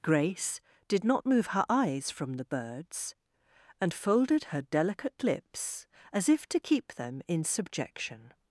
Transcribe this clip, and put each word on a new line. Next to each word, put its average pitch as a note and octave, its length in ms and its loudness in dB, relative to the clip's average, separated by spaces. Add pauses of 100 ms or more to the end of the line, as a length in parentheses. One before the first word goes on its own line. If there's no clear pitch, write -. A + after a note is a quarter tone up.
Grace D#3 580 2 (260)
did G3 160 2
not B3 240 2
move B3 200 4
her - 220 0
eyes F3 400 0
from C3+ 240 -6
the B2+ 120 -6
birds, B2 680 -8 (680)
and F3 140 0
folded B3+ 520 2
her C#3+ 180 -4
delicate F3+ 600 -2
lips - 600 -4 (260)
as G3+ 160 0
if D4+ 220 4
to F4 100 2
keep - 340 0
them B2+ 340 -8
in E3 160 2
subjection. - 920 -6 (160)